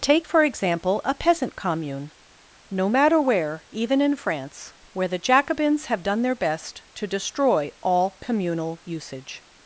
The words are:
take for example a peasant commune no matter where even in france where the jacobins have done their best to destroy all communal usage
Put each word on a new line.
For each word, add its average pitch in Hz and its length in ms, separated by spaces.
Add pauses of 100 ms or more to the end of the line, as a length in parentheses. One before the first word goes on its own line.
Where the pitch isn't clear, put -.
take 311 260
for 311 200
example 190 580
a 262 100
peasant 330 440
commune 151 560 (580)
no 190 180
matter 302 320
where 170 520
even 233 280
in 285 140
france 147 580 (200)
where 185 160
the 180 100
jacobins 294 680
have 190 180
done 202 180
their 254 140
best - 480 (120)
to 214 120
destroy 196 640 (100)
all 185 400
communal 170 640
usage 147 580 (240)